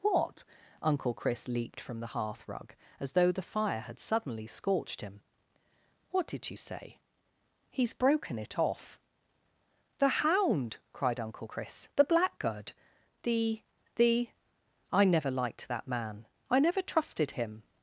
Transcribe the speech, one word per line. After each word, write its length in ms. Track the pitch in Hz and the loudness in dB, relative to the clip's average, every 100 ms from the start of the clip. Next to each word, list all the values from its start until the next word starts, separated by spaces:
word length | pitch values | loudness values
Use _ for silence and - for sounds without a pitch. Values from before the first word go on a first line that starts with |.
"What!" 400 | 415 349 - - - - - - | 4 2 0 -6 -18 -20 -20 -2
Uncle 320 | 160 143 123 | 0 2 0
Chris 340 | 113 135 120 - | 0 -2 -2 -2
leaped 320 | 120 120 - | -4 -4 -10
from 200 | - 113 | -10 -8
the 180 | 113 123 | -6 -4
hearth 300 | 107 107 - | -4 -6 -10
rug, 260 | 110 - - - - | -12 -12 -20 -20 -8
as 120 | 139 | 0
though 200 | 180 180 | 4 4
the 120 | 180 | 2
fire 380 | - 214 214 113 | -4 -2 -2 -2
had 180 | 113 110 | -6 -12
suddenly 480 | - 226 151 113 107 | -2 -2 -2 -6 -6
scorched 540 | - - 190 - - | -6 0 0 -2 -10
him. 200 | - 104 _ _ _ _ _ _ _ _ _ | -10 -12 _ _ _ _ _ _ _ _ _
"What 160 | 370 | -4
did 260 | - 135 - | -2 -6 -6
you 60 | |
say?" 460 | 101 - 101 - - _ _ _ _ _ _ _ | -6 -6 -8 -10 -18 _ _ _ _ _ _ _
"He's 240 | - 240 | -2 -2
broken 420 | - 262 302 - 113 | 2 2 2 -2 -8
it 220 | 107 - | -4 -2
off." 400 | 143 98 - - _ _ _ _ _ _ _ _ _ _ | -2 -2 -12 -20 _ _ _ _ _ _ _ _ _ _
"The 240 | 277 - | 0 2
hound!" 560 | 302 381 370 165 117 - _ | 2 4 4 2 0 -6 _
cried 260 | - 131 120 | -2 0 0
Uncle 280 | 110 - | -4 -6
Chris. 460 | 113 - 113 - - | -8 -8 -8 -12 -4
"The 100 | - | 2
blackguard! 680 | 285 330 359 _ 120 107 104 - _ _ _ _ | 4 4 2 _ -4 -4 -12 -16 _ _ _ _
The 400 | 240 233 226 220 _ _ _ | -2 0 0 -2 _ _ _
the 360 | - 240 233 240 _ _ _ _ _ _ | 4 4 6 0 _ _ _ _ _ _
I 120 | 185 | 4
never 260 | 196 170 139 | 6 6 2
liked 380 | 131 123 - - | 0 -2 -4 -6
that 180 | 120 - | -6 -4
man! 400 | 123 110 107 - _ _ | -4 -4 -8 -14 _ _
I 80 | 262 | 4
never 240 | 311 381 | 4 2
trusted 480 | - 330 - - 147 | 0 -2 0 0 0
him!" 320 | - 110 107 - _ | 0 -4 -6 -18 _